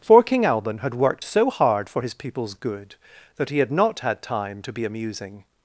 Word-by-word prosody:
For 230 +2 +10
King 240 -1 +2
Alban 110 - 0
had 130 0 -4
worked 130 +1 +1
so 230 +5 +2
hard 105 - +2
for - - -4
his 125 -2 -6
people's 120 -6 -8
good 100 0 -8 0.4
that - - -2
he 145 - -2
had 135 0 +1
not 215 +7 +2
had 120 - -3
time 100 0 -6
to - - -9
be 115 +1 -5
amusing. 105 -2 -8
115 Hz, 215 wpm, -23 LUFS, 105-145 Hz, 0.4 s, For